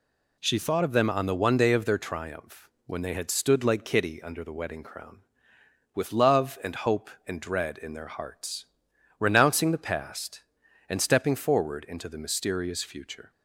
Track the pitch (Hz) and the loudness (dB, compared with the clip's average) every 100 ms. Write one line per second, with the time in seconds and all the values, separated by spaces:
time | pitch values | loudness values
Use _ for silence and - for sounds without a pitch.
0 | _ _ _ _ - 110 - 165 165 120 | _ _ _ _ -2 -2 0 0 2 4
1 | 110 98 95 92 110 127 120 120 110 101 | 4 2 0 2 4 6 6 4 2 -2
2 | - 85 80 76 - - _ _ - 90 | -2 -6 -8 -12 -16 -20 _ _ -8 -6
3 | 90 87 85 - - 135 120 110 - 110 | -4 -4 -4 -2 2 2 4 0 2 0
4 | 90 80 85 85 82 80 82 80 76 - | 0 -10 -12 -10 -10 -8 -8 -10 -14 -16
5 | 78 87 _ _ _ _ _ _ _ - | -18 -20 _ _ _ _ _ _ _ -6
6 | 95 107 127 139 131 - 92 85 113 104 | -2 4 6 6 2 -6 -8 -4 0 0
7 | - - - 87 87 92 80 76 80 78 | -4 -16 -10 -10 -4 -2 -2 -6 -10 -10
8 | 78 - 73 - - - - _ _ _ | -12 -10 -12 -12 -12 -12 -14 _ _ _
9 | _ _ 107 110 139 - 160 165 - 80 | _ _ 4 6 6 4 0 -2 -2 -4
10 | 71 - - - _ _ _ _ _ 98 | -4 -12 -12 -14 _ _ _ _ _ -4
11 | - 131 147 135 - 131 78 73 - 87 | 2 4 4 -2 2 2 0 -6 -10 -12
12 | 87 80 78 - 101 92 87 85 - 73 | -10 -10 -6 -4 -2 -2 -4 -6 -10 -14
13 | 67 - - _ | -14 -16 -18 _